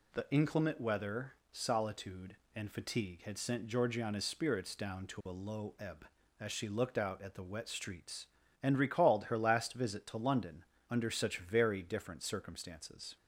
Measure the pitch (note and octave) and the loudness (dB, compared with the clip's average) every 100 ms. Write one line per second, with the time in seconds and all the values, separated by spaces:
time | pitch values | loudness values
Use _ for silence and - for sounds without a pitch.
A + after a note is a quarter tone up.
0 | _ - - D3 D3+ D#3+ D#3 - A#2 G#2 | _ -8 2 4 4 4 2 0 0 0
1 | G2+ A2 C3+ - _ - - A2+ G#2+ G#2 | 0 -4 -6 -14 _ -6 2 2 2 -4
2 | G2+ F#2 F#2 - _ A2 G#2+ - - B2 | -10 -10 -12 -16 _ -8 -6 -6 0 0
3 | G2 F2 - G2+ - A#2+ A2 B2 B2 A#2 | 0 -6 -10 -6 -2 -2 0 2 2 2
4 | A2+ G#2 - - D#3+ G#2 - - G2+ F#2 | -2 -2 -2 0 0 0 -2 -6 -6 -4
5 | F#2+ - F#2+ F2+ G2 G#2+ G#2 - G2+ D2+ | -8 -8 -8 -6 -6 -6 -6 -8 -12 -10
6 | - _ _ _ G#2+ - G#2+ G#2 B2+ - | -18 _ _ _ -6 -4 -2 2 2 2
7 | G2+ F#2 G2 - F#2 G#2+ - - - F2 | 0 -4 -10 -10 -8 -8 -6 -6 -6 -8
8 | - - - _ _ _ C#3 C#3 C#3 - | -10 -14 -14 _ _ _ 2 4 4 8
9 | E3+ G#2+ G#2 A2+ A2+ A#2 - B2 A#2+ G2 | 8 8 2 2 6 4 2 -2 -2 -2
10 | - A2+ B2 C3+ F2 D#2+ - _ _ A#2+ | -6 -2 2 2 0 -12 -20 _ _ 0
11 | A#2 - A2 - F2 A2+ A2+ G2 F2 G#2+ | 0 0 -2 -2 2 4 4 2 -2 -4
12 | - F2 - G2+ - F2 - E2 - - | -4 -10 -4 -4 -6 -10 -12 -12 -14 -14
13 | - - | -14 -14